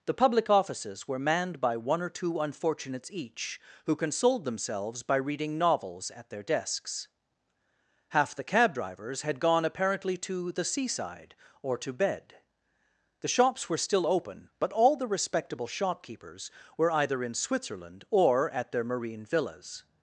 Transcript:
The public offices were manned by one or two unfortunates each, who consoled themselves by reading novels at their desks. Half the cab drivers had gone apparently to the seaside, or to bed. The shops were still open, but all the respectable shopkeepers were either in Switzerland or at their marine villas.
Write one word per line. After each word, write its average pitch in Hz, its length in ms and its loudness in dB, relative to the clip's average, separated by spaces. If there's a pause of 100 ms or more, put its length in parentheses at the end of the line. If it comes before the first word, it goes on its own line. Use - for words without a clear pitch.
The - 80 0
public 226 340 4
offices 156 580 2
were 131 120 -4
manned 160 420 0
by 117 160 2
one 135 240 0
or 175 80 -4
two 170 300 -2
unfortunates 147 720 -2
each, - 500 -8 (240)
who 156 100 2
consoled 175 500 2
themselves 113 580 -4
by 135 140 4
reading 147 420 -2
novels 107 520 0
at - 180 -16
their 104 140 -8
desks. - 640 -4 (1000)
Half 147 260 2
the 135 80 -8
cab 214 320 2
drivers 107 500 -8
had 147 180 -2
gone 165 240 4
apparently 190 540 -2
to 180 340 -6
the 175 120 -2
seaside, 95 680 -6 (280)
or 127 160 0
to 131 140 -6
bed. 127 420 -2 (880)
The 151 80 -4
shops 247 400 2
were 165 80 2
still 180 300 2
open, 98 440 -2 (100)
but 180 100 0
all 247 240 6
the 262 120 -4
respectable 165 600 -2
shopkeepers 117 840 -6 (260)
were 165 160 4
either 135 300 2
in 120 120 -4
Switzerland 92 720 -6
or 156 420 6
at 127 200 -4
their 120 140 0
marine 117 420 -4
villas. 107 560 -4 (200)